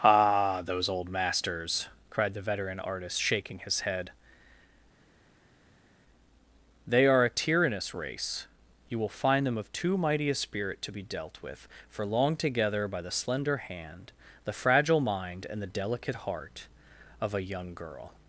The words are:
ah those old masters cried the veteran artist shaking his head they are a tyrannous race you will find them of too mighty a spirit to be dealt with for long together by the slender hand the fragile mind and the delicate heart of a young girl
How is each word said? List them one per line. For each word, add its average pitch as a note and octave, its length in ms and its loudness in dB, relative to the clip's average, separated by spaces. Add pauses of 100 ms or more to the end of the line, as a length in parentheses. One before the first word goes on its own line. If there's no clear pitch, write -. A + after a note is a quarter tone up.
ah G2+ 600 6
those F#2 260 -2
old F2+ 200 -2
masters F2+ 760 -2 (220)
cried G#2 240 0
the G2+ 80 -8
veteran F#2+ 380 -4
artist F#2 420 -4
shaking - 440 -2
his - 200 -4
head F#2 300 -2 (2750)
they B2 220 6
are C3 160 8
a A#2+ 60 4
tyrannous D#3 680 0
race C#2 500 -6 (420)
you A#2 120 -4
will G#2+ 100 0
find C#3 340 2
them B2 140 0
of G#2 140 -6
too F#3 260 0
mighty D3+ 320 2
a C3 60 0
spirit - 460 -4
to A2 100 -8
be G2+ 100 -8
dealt E2 400 -8
with C2+ 240 -12 (240)
for G#2+ 160 -4
long C3 300 2
together G#2+ 500 0
by F#2+ 160 -6
the F2 100 -8
slender C#3 460 -2
hand F2 540 -12 (320)
the - 80 -4
fragile D3 480 4
mind F#2+ 460 -2
and G#2 140 -6
the G2 140 -6
delicate A#2 420 -2
heart - 500 -8 (540)
of G#2 140 -2
a G2 80 0
young F2+ 320 -6
girl C#2+ 400 -12 (160)